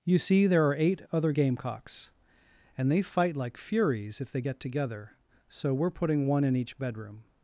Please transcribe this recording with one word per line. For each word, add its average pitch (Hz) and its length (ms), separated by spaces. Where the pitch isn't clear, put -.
You 175 120
see, 196 300
there 170 200
are 143 80
eight 165 260
other 160 200
gamecocks, 131 800
and 131 140
they 180 120
fight 175 340
like 123 200
furies 123 640
if 135 120
they 131 100
get 127 200
together, 120 520
so - 240
we're 160 180
putting 151 360
one 143 160
in 135 120
each 123 220
bedroom. 110 480